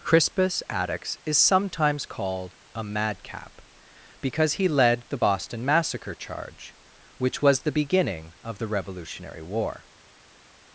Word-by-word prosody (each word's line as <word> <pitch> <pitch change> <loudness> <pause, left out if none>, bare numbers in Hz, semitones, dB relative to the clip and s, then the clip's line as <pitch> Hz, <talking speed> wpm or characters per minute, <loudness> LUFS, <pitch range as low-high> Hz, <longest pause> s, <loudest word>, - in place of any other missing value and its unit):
Crispus 185 +3 +3
Attucks - - -3
is 150 -1 +3
sometimes 160 -7 +4
called 95 -1 -6 0.2
a 115 - -6
madcap, 105 -1 -5 0.6
because 155 +3 +1
he 185 +2 +1
led 120 -5 +4
the 140 - -4
Boston 110 +3 0
Massacre 160 +4 +1
charge, - - -11 0.4
which 130 0 -1
was 140 -2 +5
the 150 - 0
beginning 145 - 0
of 115 -3 -9
the 115 - -3
Revolutionary 95 -6 -7
War. 105 +7 -5
130 Hz, 125 wpm, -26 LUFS, 105-155 Hz, 0.6 s, was